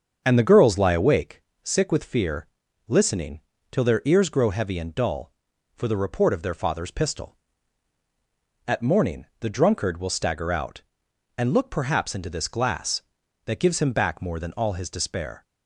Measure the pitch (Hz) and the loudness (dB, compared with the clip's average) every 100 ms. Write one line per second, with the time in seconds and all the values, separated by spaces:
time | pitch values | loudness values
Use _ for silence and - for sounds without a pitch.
0 | _ _ 131 123 110 208 135 95 95 85 | _ _ 4 4 8 8 8 6 2 4
1 | 110 110 - - _ _ - - 190 151 | 4 2 0 -18 _ _ -4 -2 0 -2
2 | - 127 87 76 - _ _ _ - 143 | -2 -2 -2 -4 -10 _ _ _ 0 0
3 | 214 98 71 76 _ _ _ - 120 110 | 2 -4 -6 -12 _ _ _ -2 2 2
4 | 139 180 175 139 117 95 101 90 82 80 | 2 2 2 2 0 0 -4 -4 -4 -2
5 | 117 71 - _ _ _ _ _ 117 104 | -2 -4 -10 _ _ _ _ _ -4 -2
6 | 98 - 196 90 90 82 87 80 87 - | -2 0 0 0 -4 -4 -4 -4 -8 -4
7 | 151 - - _ _ _ _ _ _ _ | -6 -6 -14 _ _ _ _ _ _ _
8 | _ _ _ _ _ _ - 120 120 196 | _ _ _ _ _ _ -6 -2 2 2
9 | 127 67 69 _ 113 104 175 220 98 82 | 2 -4 -14 _ -8 2 2 2 -2 -2
10 | 92 - 85 80 82 85 65 - _ _ | -6 -2 -2 -2 -2 -2 -4 -12 _ _
11 | _ _ _ - 120 202 - 160 131 143 | _ _ _ -4 0 0 0 -4 -2 -2
12 | - 98 90 82 - 113 123 85 - - | -2 -8 -6 -6 -6 -2 -2 -2 -6 -8
13 | _ _ _ _ - 113 180 170 147 117 | _ _ _ _ -8 0 0 0 -2 0
14 | 95 - 90 82 82 95 110 90 90 - | -2 -2 -6 -6 -8 -4 -4 -4 -8 -8
15 | - 95 69 55 _ _ | -8 -6 -8 -12 _ _